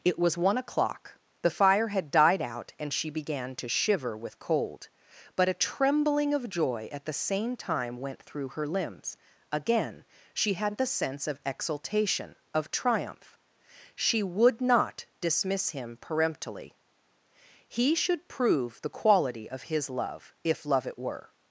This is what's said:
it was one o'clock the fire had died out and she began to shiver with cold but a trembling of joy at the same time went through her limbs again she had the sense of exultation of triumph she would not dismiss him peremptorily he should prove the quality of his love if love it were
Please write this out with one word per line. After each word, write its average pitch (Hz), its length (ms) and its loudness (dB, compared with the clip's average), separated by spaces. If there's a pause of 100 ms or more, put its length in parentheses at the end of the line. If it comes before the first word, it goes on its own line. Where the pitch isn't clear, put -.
it 180 140 2
was 170 200 2
one 190 200 2
o'clock - 600 -4 (240)
the 165 80 4
fire 202 380 4
had 190 200 -2
died 165 320 6
out 120 380 -6
and 151 120 -4
she 156 200 -4
began 143 440 -4
to 123 140 -8
shiver 131 480 0
with 110 220 -10
cold 117 500 -2 (460)
but 185 140 2
a 185 120 -4
trembling 294 720 2
of 247 160 -2
joy 131 420 -2
at 143 140 -8
the 156 80 -4
same 220 420 -2
time 123 420 -4
went 131 260 -8
through 139 260 -6
her 151 160 -4
limbs 147 520 -6 (340)
again 151 520 0 (300)
she 208 200 0
had 208 240 -2
the 254 100 0
sense 139 400 -2
of 143 180 -4
exultation 151 920 -2 (160)
of 156 200 0
triumph - 640 -4 (580)
she - 280 0
would 214 360 4
not 240 460 2 (140)
dismiss 190 500 0
him 120 280 -8
peremptorily 156 760 -2 (960)
he 254 240 2
should - 340 0
prove 147 540 0
the - 140 -6
quality 135 520 2
of - 220 -10
his 156 180 0
love 104 460 -6 (100)
if 160 220 0
love 135 220 2
it - 100 -6
were 123 340 -6 (200)